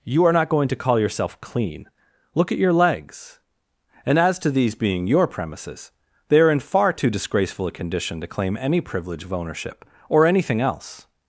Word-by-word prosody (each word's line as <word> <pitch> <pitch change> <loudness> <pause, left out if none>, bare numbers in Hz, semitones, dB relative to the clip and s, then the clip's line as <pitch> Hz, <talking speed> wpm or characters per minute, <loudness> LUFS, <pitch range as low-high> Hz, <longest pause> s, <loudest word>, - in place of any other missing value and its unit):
You 155 +9 +2
are 170 - +6
not 165 -1 +2
going 145 -3 +2
to 135 - -2
call 125 -3 +1
yourself 105 0 -3
clean? - - -6 0.5
Look 175 +2 +1
at - - -1
your 185 -2 +3
legs. 170 - 0 0.6
And 140 +3 +2
as 180 +2 +3
to 155 - 0
these 130 -6 +1
being 95 -5 -2
your 165 - +4
premises: 80 - -10 0.4
they 150 - +7
are 160 0 +7
in 150 -2 +2
far 195 +8 +2
too 135 -7 -1
disgraceful 100 -2 -2
a - - -6
condition 85 -2 -5
to 85 - -9
claim 100 +2 -4
any 155 +8 0
privilege 85 - -8
of 90 +1 -10
ownership, 85 -4 -8 0.2
or 155 +1 +6
anything 165 - +2
else.' 135 - -5
130 Hz, 190 wpm, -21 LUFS, -, 0.6 s, they